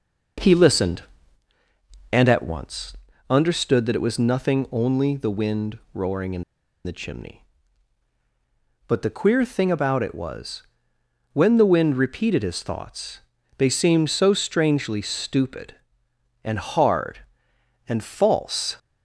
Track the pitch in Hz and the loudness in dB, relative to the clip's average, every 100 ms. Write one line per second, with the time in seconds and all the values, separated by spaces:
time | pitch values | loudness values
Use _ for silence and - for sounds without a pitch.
0 | _ _ _ - 202 175 170 - 95 90 | _ _ _ 0 4 6 6 4 -2 -2
1 | - _ _ _ _ _ _ _ _ - | -12 _ _ _ _ _ _ _ _ -20
2 | - 123 123 117 62 78 - - - - | -2 2 4 4 0 -10 -10 -14 -14 -18
3 | - _ _ 131 165 170 - 123 113 104 | -20 _ _ 2 2 -2 2 2 2 -2
4 | 113 120 120 131 143 135 127 120 123 131 | -2 0 0 0 0 -2 -2 -2 0 0
5 | 143 139 113 98 107 107 107 107 _ 101 | -2 -2 -4 -2 -2 -2 -4 -8 _ -6
6 | 92 95 95 90 87 _ _ _ 90 - | -4 -4 -6 -6 -10 _ _ _ -12 -10
7 | - 60 50 - _ _ _ _ _ _ | -12 -12 -16 -20 _ _ _ _ _ _
8 | _ _ _ _ _ _ _ _ _ 117 | _ _ _ _ _ _ _ _ _ -4
9 | 113 - 202 254 240 - 185 165 139 135 | -4 0 2 2 0 0 0 0 0 0
10 | 107 85 85 55 - - _ _ _ _ | -2 -6 -10 -10 -14 -16 _ _ _ _
11 | _ _ _ 135 196 233 208 170 160 127 | _ _ _ 2 4 6 6 6 4 2
12 | 131 - 226 165 113 - - 87 - - | 0 0 0 0 -2 -6 -8 -10 -10 -14
13 | - - _ _ _ - 135 - 175 165 | -16 -16 _ _ _ -2 0 2 2 2
14 | 151 - 190 202 - 170 156 143 - 104 | 2 2 2 2 -2 0 2 0 -2 -6
15 | - - - 139 131 - - - _ _ | -6 -10 -2 -2 -2 -6 -16 -20 _ _
16 | _ _ _ _ 110 107 - - 131 82 | _ _ _ _ -6 -6 -4 2 2 2
17 | 50 - - _ _ _ _ _ - 113 | -4 -14 -20 _ _ _ _ _ -6 -6
18 | - - 208 - - - - - _ _ | -6 0 0 0 -4 -8 -8 -10 _ _